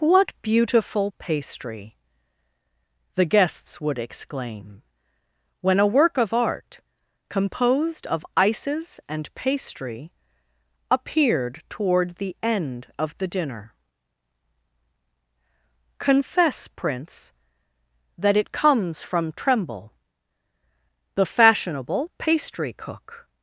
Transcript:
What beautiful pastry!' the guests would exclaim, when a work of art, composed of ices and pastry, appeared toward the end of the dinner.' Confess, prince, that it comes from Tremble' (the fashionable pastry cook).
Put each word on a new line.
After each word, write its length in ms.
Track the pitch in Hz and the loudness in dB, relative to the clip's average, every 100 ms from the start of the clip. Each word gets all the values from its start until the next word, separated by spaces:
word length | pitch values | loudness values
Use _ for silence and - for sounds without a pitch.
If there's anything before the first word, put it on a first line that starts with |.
What 300 | 302 370 392 - | 6 4 4 -4
beautiful 720 | 214 226 233 233 - 214 202 _ | 0 2 4 2 2 -2 -2 _
pastry!' 760 | - 151 - - 127 110 104 _ _ _ _ _ _ _ _ _ _ _ _ | -4 -4 -2 -8 -8 -10 -12 _ _ _ _ _ _ _ _ _ _ _ _
the 100 | - | -2
guests 540 | 165 208 180 - - - | 2 4 2 -2 -14 -6
would 200 | 151 131 | -4 -4
exclaim, 800 | 120 - - 139 123 107 104 101 _ _ _ _ _ _ _ _ | -6 -10 -8 -6 -6 -8 -12 -18 _ _ _ _ _ _ _ _
when 180 | 185 185 | 0 4
a 60 | |
work 320 | 208 233 330 - | 4 4 4 2
of 160 | 214 | 0
art, 460 | 240 214 92 _ - _ _ _ _ _ | 0 0 -4 _ -20 _ _ _ _ _
composed 800 | 196 196 - 247 269 320 320 - | -2 -2 2 2 2 0 -6 -4
of 180 | 160 - - | -4 0 2
ices 640 | 196 226 - 311 330 - - | 2 2 -4 -4 -6 -16 -8
and 200 | 156 151 | -6 -6
pastry, 760 | - 262 277 - - 131 113 160 _ _ _ _ _ _ _ _ | -6 -4 -4 -6 -10 -8 -8 -12 _ _ _ _ _ _ _ _
appeared 760 | 269 - 311 277 156 123 127 _ | -2 0 0 2 2 -2 -8 _
toward 460 | - 196 180 180 | -4 0 2 0
the 220 | 175 196 - | -4 -8 -4
end 460 | 226 214 151 123 120 - | -2 -2 -2 -6 -12 -6
of 200 | 156 - | -6 -4
the 100 | 185 | -4
dinner.' 480 | 190 151 113 110 _ _ _ _ _ _ _ _ _ _ _ _ _ _ _ _ _ _ _ _ _ _ _ | -4 -4 -8 -14 _ _ _ _ _ _ _ _ _ _ _ _ _ _ _ _ _ _ _ _ _ _ _
Confess, 680 | - 269 - - 330 - - | 2 2 2 2 2 0 -12
prince, 640 | - 165 127 156 - - _ _ _ _ _ _ _ _ - | -6 -4 -4 -8 -12 -14 _ _ _ _ _ _ _ _ 0
that 200 | 202 208 | 2 2
it 160 | 208 | 0
comes 500 | - 302 262 180 160 | 2 4 4 0 -6
from 300 | - 175 160 | -4 -2 -2
Tremble' 580 | - - 240 151 104 107 _ _ _ _ _ _ _ _ _ _ _ _ | -2 0 0 0 -8 -12 _ _ _ _ _ _ _ _ _ _ _ _
(the 100 | - | -2
fashionable 880 | 185 - 226 220 - 143 127 190 330 _ | 0 6 6 6 -4 -6 -4 -4 -4 _
pastry 520 | - 320 - - 143 | 0 0 -2 -6 -6
cook). 560 | - - 104 - - _ _ | -6 -12 -12 -16 -20 _ _